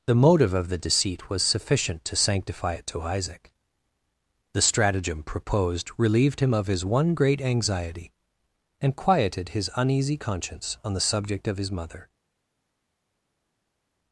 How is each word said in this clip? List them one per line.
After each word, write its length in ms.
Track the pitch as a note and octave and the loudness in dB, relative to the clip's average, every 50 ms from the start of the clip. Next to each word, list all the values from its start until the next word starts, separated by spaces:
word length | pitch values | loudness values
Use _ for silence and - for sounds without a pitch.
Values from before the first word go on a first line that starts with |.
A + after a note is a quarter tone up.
| _ | _
The 80 | - A#2+ | 4 4
motive 400 | A#2+ C3 D#3 F3+ E3 C3 F#2+ F#2 | 6 8 8 8 6 4 4 2
of 140 | F#2 F2 F2 | 0 0 -2
the 100 | F#2 E2+ | -4 -4
deceit 500 | - G#2 - - - G2+ F2+ - - - | 0 0 0 2 2 0 -4 -6 -8 -6
was 140 | G2+ F#2 - | -4 -2 0
sufficient 600 | - - G#2+ - - D3 - - - F2 D#2+ _ | 0 0 -2 0 0 0 0 0 -2 -6 -6 _
to 100 | - - | -4 0
sanctify 580 | - - - G2+ F#2+ - - F#2 - - F2+ | 0 2 2 2 0 -2 -4 -8 -4 -4 -4
it 140 | E2+ D2+ - | -4 -6 -8
to 160 | - - F2 | -8 -8 -6
Isaac. 500 | D#2+ E2 F#2 G2 F#2 - E2+ - _ - _ _ _ _ _ _ _ _ _ _ _ _ _ _ _ _ _ _ _ _ _ | -4 -2 -4 -4 -4 -6 -10 -14 _ -20 _ _ _ _ _ _ _ _ _ _ _ _ _ _ _ _ _ _ _ _ _
The 80 | G2+ | 2
stratagem 600 | - - - - G#2+ G2+ F#2+ F#2+ F2 - F2 D#2 D2+ | 2 2 4 4 2 2 2 0 -2 -4 -6 -6 -8
proposed 680 | - - - - - A#2 G#2 F#2 F2 F2 E2+ - - - | -8 -8 -8 -4 -2 0 2 2 0 0 -4 -6 -8 -2
relieved 420 | - A#2 A2 G#2+ A#2 C3+ C#3+ C3+ - | 0 2 4 4 4 4 2 2 0
him 140 | C3+ C3 A2+ | 0 2 2
of 140 | G#2+ G2+ | 0 0
his 180 | G2+ G2 F2 F2 | 0 -2 -2 0
one 280 | F#2+ A2 C3 D#3 E3+ E3+ | 0 0 2 2 2 2
great 280 | D3+ C#3+ C3+ C#3+ C#3 | 2 2 2 2 0
anxiety, 720 | C3+ B2+ B2 A#2+ G#2+ - G2 F2+ E2+ E2+ E2+ F2 E2+ - _ _ _ _ _ _ _ _ _ _ _ _ _ _ | 0 0 0 0 0 0 -2 -2 -4 -6 -8 -12 -16 -16 _ _ _ _ _ _ _ _ _ _ _ _ _ _
and 160 | C#3 C#3 C3+ | -2 -2 -2
quieted 540 | - - F#3+ F#3+ D#3+ A2+ F#2 - F#2 F2+ - | 0 2 2 4 4 2 0 -2 -4 -8 -4
his 200 | - G#2+ F#2+ - - | -4 -4 -4 -2 -2
uneasy 400 | B2 B2+ C3 C3+ C3+ C3+ C#3 D3+ | -2 0 2 2 0 0 -2 -4
conscience 600 | D3 - A#2 G2 E2+ - - - - - - - - - | -4 -4 -4 -4 -4 -6 -8 -12 -12 -10 -10 -10 -8 -6
on 80 | A2 G2 | -4 -2
the 120 | F#2 - | -2 -2
subject 420 | - - G#2+ G2+ G2+ G#2 F#2+ - | 0 -2 -2 -2 -2 -6 -4 -2
of 100 | A#2 G2+ | -4 -4
his 120 | G2 G2 F#2+ | -2 -4 -4
mother. 400 | G2+ F2 E2 D#2+ - - - _ _ _ _ _ _ _ _ _ _ _ _ _ _ _ _ _ _ _ _ _ _ _ _ _ _ _ _ _ _ _ _ _ _ _ _ _ _ _ _ _ | -4 -6 -6 -8 -12 -18 -20 _ _ _ _ _ _ _ _ _ _ _ _ _ _ _ _ _ _ _ _ _ _ _ _ _ _ _ _ _ _ _ _ _ _ _ _ _ _ _ _ _